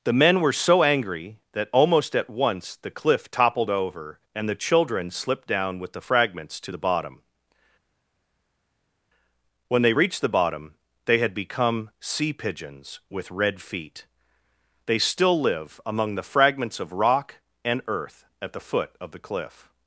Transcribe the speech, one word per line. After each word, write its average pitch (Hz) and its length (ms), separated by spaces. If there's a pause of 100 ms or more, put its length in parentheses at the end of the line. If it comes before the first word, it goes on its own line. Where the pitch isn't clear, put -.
The 120 100
men 170 280
were 143 120
so 180 280
angry 110 560 (160)
that 107 180
almost 151 440
at 117 140
once 110 460
the - 140
cliff - 400
toppled 120 400
over, 90 500 (140)
and 107 160
the 104 60
children 117 560
slipped - 360
down 95 300
with 90 160
the - 80
fragments 113 640
to 95 120
the 90 80
bottom. 80 440 (2500)
When 123 160
they 117 100
reached 170 300
the 127 80
bottom, 78 460 (280)
they 120 140
had 113 160
become 110 560 (100)
sea - 320
pigeons 76 680 (100)
with 95 200
red 98 300
feet. - 460 (800)
They 113 120
still 180 420
live 82 460
among 110 300
the 92 60
fragments 135 580
of 87 140
rock 120 420 (260)
and 120 260
earth 87 360 (160)
at 92 140
the 95 60
foot - 380
of 85 140
the 90 80
cliff. - 480 (200)